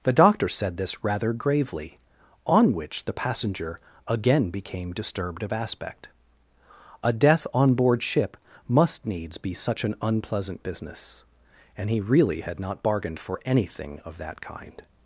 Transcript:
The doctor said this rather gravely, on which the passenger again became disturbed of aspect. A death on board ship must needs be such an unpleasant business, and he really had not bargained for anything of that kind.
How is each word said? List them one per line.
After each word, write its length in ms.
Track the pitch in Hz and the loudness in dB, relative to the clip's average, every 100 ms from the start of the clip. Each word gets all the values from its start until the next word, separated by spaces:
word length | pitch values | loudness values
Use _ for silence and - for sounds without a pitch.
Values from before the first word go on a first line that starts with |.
The 100 | - | 4
doctor 360 | 123 185 208 95 | 8 8 6 -2
said 280 | - 98 90 | -2 -4 -4
this 260 | 95 - | -6 -4
rather 280 | 107 104 113 | -4 -2 -2
gravely, 680 | 117 143 147 135 80 78 _ _ _ _ _ - | -2 0 0 -2 -6 -10 _ _ _ _ _ 2
on 260 | 175 226 | 6 6
which 320 | 90 78 - | 2 -6 -8
the 80 | - | -8
passenger 640 | - 127 120 107 92 82 85 _ _ - | -4 -4 -2 -2 -2 -8 -10 _ _ -4
again 420 | 117 120 147 95 | 0 4 4 2
became 440 | 98 - 92 90 | -4 -8 -8 -6
disturbed 500 | 90 104 - 90 85 | -4 -4 -2 -6 -6
of 100 | 101 | -6
aspect. 560 | 110 113 - 85 - - _ _ _ _ _ _ - - - | -6 -4 -6 -8 -14 -20 _ _ _ _ _ _ -20 -20 -4
A 100 | 117 | -2
death 320 | 113 143 160 - | 4 6 6 2
on 220 | 123 135 | 2 4
board 260 | 123 127 120 | 4 4 2
ship 340 | - 156 101 - _ - - | 0 -2 -2 -8 _ -20 0
must 380 | 123 165 - | 4 4 0
needs 320 | 113 87 82 - | -4 -8 -8 -8
be 160 | 95 | -6
such 300 | 87 - 113 | -2 -2 -2
an 120 | 107 - | -4 -2
unpleasant 640 | 110 110 - 104 95 90 | 0 -2 -2 -6 -4 -8
business, 600 | 92 85 80 - - - _ _ _ _ _ - | -10 -10 -10 -14 -16 -18 _ _ _ _ _ -8
and 120 | 104 | -2
he 120 | 113 | -2
really 400 | 101 143 120 78 | 4 4 4 0
had 180 | 82 87 | -6 -6
not 240 | 95 98 | -6 -2
bargained 360 | 110 104 87 80 | 0 0 -4 -8
for 200 | - 92 | -8 -8
anything 540 | - 131 90 - 73 76 | 0 2 0 -8 -14 -12
of 140 | 82 82 | -14 -12
that 240 | 78 - | -12 -12
kind. 400 | - 80 - - _ _ | -14 -14 -16 -20 _ _